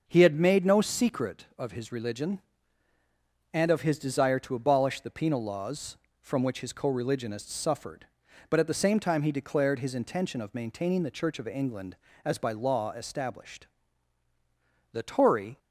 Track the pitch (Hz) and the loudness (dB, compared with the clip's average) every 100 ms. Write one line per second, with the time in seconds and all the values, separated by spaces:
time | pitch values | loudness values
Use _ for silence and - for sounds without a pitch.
0 | _ 170 175 147 180 196 185 208 208 - | _ 8 8 8 4 4 4 4 2 0
1 | 240 - 110 82 - - 123 120 110 120 | -2 0 -6 -6 -20 -10 -8 -8 -8 -6
2 | 117 117 156 196 _ _ _ _ _ _ | -4 -4 -4 -6 _ _ _ _ _ _
3 | _ _ _ _ _ 160 165 160 156 147 | _ _ _ _ _ -2 2 2 2 -2
4 | 135 139 131 131 - 127 117 135 135 - | -2 2 2 2 -2 -2 4 4 2 -2
5 | 117 - 160 139 107 98 101 147 - - | -10 -4 -2 -2 -4 -6 -8 -10 -12 -16
6 | _ _ - 139 131 - 127 - 143 127 | _ _ -2 0 0 -2 -10 -4 -2 0
7 | 120 135 120 104 - - 165 147 92 80 | 0 -2 -2 -10 -10 -4 -2 -2 -6 -16
8 | - _ _ - - 156 160 151 196 185 | -20 _ _ -20 0 0 2 2 2 4
9 | - 156 151 139 - 151 139 139 135 123 | 2 2 2 -2 -2 2 2 0 -4 -4
10 | 113 180 185 123 104 123 113 - 175 185 | -4 -4 -4 -4 -8 -8 -8 -4 0 0
11 | 151 - 165 - 110 131 135 104 95 - | -2 -2 -4 -4 -8 -4 -4 -4 -10 -14
12 | _ - 151 123 120 107 131 127 107 117 | _ -8 -4 -2 -4 -2 0 0 -2 -8
13 | - - 127 101 - - - _ _ _ | -10 -6 -6 -8 -18 -20 -20 _ _ _
14 | _ _ _ _ _ _ _ _ _ 117 | _ _ _ _ _ _ _ _ _ -10
15 | - - 262 120 101 135 _ | -4 4 4 4 -2 -16 _